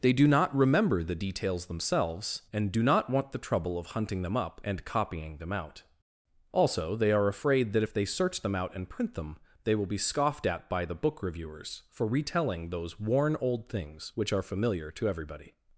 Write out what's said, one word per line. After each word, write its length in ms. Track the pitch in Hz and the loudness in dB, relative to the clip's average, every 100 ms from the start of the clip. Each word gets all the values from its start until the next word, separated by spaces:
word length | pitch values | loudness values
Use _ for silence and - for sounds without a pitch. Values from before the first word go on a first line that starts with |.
They 120 | 127 | 4
do 140 | 127 147 | 6 6
not 280 | 143 180 | 6 4
remember 480 | 135 131 156 214 95 | 4 6 6 4 2
the 120 | 82 | 0
details 520 | 85 98 90 98 90 - | -2 -4 -2 -2 -2 -4
themselves, 840 | 85 - 175 85 85 - - _ | -6 0 0 0 -2 -8 -8 _
and 200 | 107 104 | -2 0
do 100 | 113 | 2
not 300 | 120 185 - | 4 4 4
want 220 | 135 135 | -2 -2
the 40 | 120 | -8
trouble 400 | - 101 85 87 | -2 0 0 -4
of 100 | 87 | -4
hunting 360 | 113 107 95 | -4 -2 -2
them 120 | 90 | 0
up 240 | 117 85 - | -2 -4 -6
and 200 | - 92 | -6 -6
copying 540 | - 113 104 85 78 76 | -2 -2 -2 -6 -8 -10
them 160 | 82 | -6
out; 300 | 98 78 - _ _ _ _ _ _ _ | -6 -6 -14 _ _ _ _ _ _ _
also, 440 | 185 175 - 80 | 2 2 2 -2
they 160 | 110 107 | 2 4
are 160 | 104 101 | 6 4
afraid 440 | 101 147 135 113 | 2 2 2 4
that 100 | 107 | 2
if 120 | 107 | 2
they 120 | 107 | 0
search 360 | 101 - 180 - | -2 0 -2 0
them 140 | 101 | -2
out 180 | 95 90 92 | -2 -2 -6
and 120 | 92 | -8
print 260 | - 240 | -4 -4
them 260 | - 78 76 _ _ | -4 -8 -12 _ _
they 100 | - | 0
will 120 | 107 98 | 0 0
be 100 | 101 | -2
scoffed 500 | - - 147 143 98 | -2 0 0 2 -2
at 220 | 85 - | -2 -2
by 160 | 90 | -2
the 100 | 85 | -2
book 260 | 85 151 - | 0 -2 0
reviewers 640 | 95 82 78 78 - - _ | -6 -6 -10 -12 -14 -14 _
for 160 | - 110 | -4 0
retelling 640 | 127 147 175 147 85 85 | 0 0 0 0 -2 -4
those 300 | 87 85 - | -4 -6 -6
worn 340 | 107 131 151 156 | 0 2 2 0
old 260 | 127 120 - | 0 -2 -4
things 460 | 101 76 78 - | -6 -6 -12 -10
which 160 | - 101 | -4 0
are 200 | 101 - | 0 0
familiar 380 | 95 117 92 78 | 0 0 0 -6
to 160 | - 107 | -2 -2
everybody. 460 | 82 76 76 73 _ _ | -2 -6 -12 -16 _ _